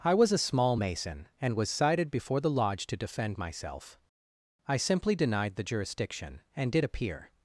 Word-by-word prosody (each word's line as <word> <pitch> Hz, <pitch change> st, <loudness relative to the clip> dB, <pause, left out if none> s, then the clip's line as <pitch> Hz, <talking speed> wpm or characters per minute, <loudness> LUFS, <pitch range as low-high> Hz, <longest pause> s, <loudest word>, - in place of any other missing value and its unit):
I 170 Hz, +2 st, +5 dB
was 230 Hz, +1 st, +7 dB
a 195 Hz, -, +4 dB
small 125 Hz, -4 st, +3 dB
Mason, 85 Hz, -6 st, -3 dB
and 125 Hz, -4 st, 0 dB
was 110 Hz, -2 st, +1 dB
cited 160 Hz, +2 st, +3 dB
before 130 Hz, 0 st, -1 dB
the 160 Hz, -, +1 dB
lodge 100 Hz, -, 0 dB
to -, -, -4 dB
defend 105 Hz, -4 st, -5 dB
myself. 85 Hz, -5 st, -9 dB, 0.7 s
I 140 Hz, -, +2 dB
simply 190 Hz, -, +2 dB
denied 105 Hz, -, +1 dB
the 110 Hz, -, -4 dB
jurisdiction, 100 Hz, -1 st, -5 dB
and 130 Hz, -3 st, -1 dB
did 160 Hz, +2 st, +4 dB
appear. 135 Hz, -, -5 dB
125 Hz, 175 wpm, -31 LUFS, 105-155 Hz, 0.7 s, was